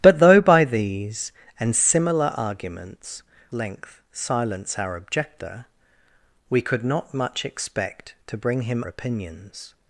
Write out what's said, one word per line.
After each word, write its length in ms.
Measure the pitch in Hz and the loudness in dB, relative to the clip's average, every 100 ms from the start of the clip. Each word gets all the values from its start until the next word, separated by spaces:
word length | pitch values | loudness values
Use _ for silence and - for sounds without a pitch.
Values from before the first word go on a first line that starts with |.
But 180 | 185 160 | 8 8
though 220 | 170 196 | 8 8
by 240 | 202 165 | 8 6
these 640 | 143 113 101 98 104 110 - _ - _ | 4 0 -4 -6 -8 -10 -12 _ -20 _
and 160 | 113 | -2
similar 580 | 113 - 170 170 165 147 | 2 2 2 2 0 0
arguments 840 | - 110 101 92 87 90 92 - - _ _ _ | -2 -6 -6 -10 -12 -16 -18 -18 -18 _ _ _
length 480 | 117 107 95 - - _ | -8 -8 -10 -18 -20 _
silence 680 | - - 123 117 95 98 - | -14 -4 -2 -2 -4 -8 -6
our 160 | 95 | -6
objector, 720 | 87 92 151 147 _ 85 104 120 _ _ _ _ _ _ _ _ | -8 -6 -6 -6 _ -14 -14 -20 _ _ _ _ _ _ _ _
we 120 | 127 | -2
could 240 | - 123 | 0 -2
not 280 | 123 151 - | -2 -4 -4
much 320 | 135 123 - | -6 -6 -6
expect 720 | - - - - 95 - - - - | -10 -10 -8 -6 -6 -10 -20 -20 -14
to 100 | 110 | -6
bring 260 | 120 127 | -4 -4
him 220 | 117 120 | -4 -6
opinions. 920 | 92 - 127 113 87 82 98 - - _ | -6 -10 -6 -6 -8 -14 -18 -20 -20 _